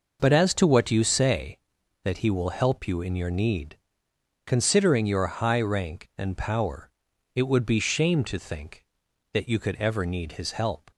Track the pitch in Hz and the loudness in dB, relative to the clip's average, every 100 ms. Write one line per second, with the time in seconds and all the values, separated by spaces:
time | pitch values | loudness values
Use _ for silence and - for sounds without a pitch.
0 | _ _ 139 147 180 - 180 123 113 113 | _ _ 4 4 4 4 6 6 4 2
1 | 113 - 131 87 67 - _ _ _ _ | 2 2 2 0 -6 -16 _ _ _ _
2 | 101 87 113 95 87 - 127 131 - 87 | -6 -2 0 0 -2 0 0 0 -4 -4
3 | 92 90 87 90 113 95 76 - _ _ | -2 -4 -2 0 0 -2 -6 -16 _ _
4 | _ _ _ _ - 127 - 202 190 123 | _ _ _ _ -2 0 2 2 4 2
5 | 107 98 92 - 117 120 107 101 87 78 | 2 0 -2 -2 0 0 0 -2 -4 -10
6 | - - 98 92 - 113 98 71 - _ | -14 -8 -6 -4 -4 -2 -2 -6 -16 _
7 | _ _ _ - 131 131 110 110 - - | _ _ _ -4 2 0 2 0 0 0
8 | 165 170 - 90 - 80 76 - _ _ | 0 0 -2 -6 -8 -10 -10 -18 _ _
9 | _ _ _ 110 - 110 104 - 107 110 | _ _ _ -4 -2 -2 -2 -2 -2 -2
10 | 87 90 82 - 85 - 113 87 - | -2 -4 -6 -8 -10 -4 -4 -4 -12